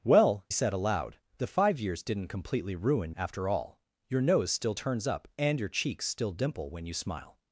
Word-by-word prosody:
"Well," 100 Hz, -2 st, +7 dB
said 120 Hz, -7 st, +2 dB
aloud, 100 Hz, 0 st, -1 dB, 0.2 s
"the -, -, -2 dB
five 200 Hz, -, +4 dB
years 90 Hz, -5 st, -3 dB
didn't 100 Hz, -5 st, -3 dB
completely 95 Hz, 0 st, -4 dB
ruin 85 Hz, -, 0 dB
after 95 Hz, +2 st, -4 dB
all. 100 Hz, -, -2 dB, 0.3 s
Your 130 Hz, -, +1 dB
nose 95 Hz, -7 st, +4 dB
still 105 Hz, +6 st, +1 dB
turns 120 Hz, 0 st, -3 dB
up -, -, -2 dB
and 145 Hz, -2 st, +2 dB
your 100 Hz, -, -2 dB
cheeks -, -, -1 dB
still 105 Hz, -4 st, -1 dB
dimple 130 Hz, -, -3 dB
when 85 Hz, 0 st, -9 dB
you 85 Hz, -, -7 dB
smile. -, -, -6 dB
100 Hz, 190 wpm, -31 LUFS, 90-130 Hz, 0.3 s, Well